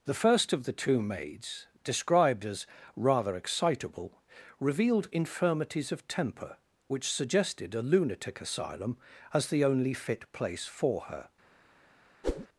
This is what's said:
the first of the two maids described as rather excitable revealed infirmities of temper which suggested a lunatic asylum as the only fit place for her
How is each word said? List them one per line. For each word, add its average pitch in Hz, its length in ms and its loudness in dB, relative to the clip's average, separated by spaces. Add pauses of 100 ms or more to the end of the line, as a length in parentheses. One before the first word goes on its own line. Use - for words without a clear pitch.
the 139 100 -2
first - 360 4
of 135 140 0
the 123 80 -4
two 127 300 2
maids 92 640 -8 (160)
described 135 600 4
as 101 200 -6 (300)
rather 113 400 2
excitable - 840 -4 (360)
revealed 190 540 2
infirmities 160 800 0
of - 160 -8
temper - 500 -6 (300)
which 135 240 -4
suggested 139 640 -2
a 113 60 -2
lunatic 131 580 0
asylum 87 580 -6 (360)
as 147 160 2
the 143 160 4
only 135 280 2
fit - 380 -6
place 90 340 -4
for 110 360 0 (100)
her 71 200 -12 (1300)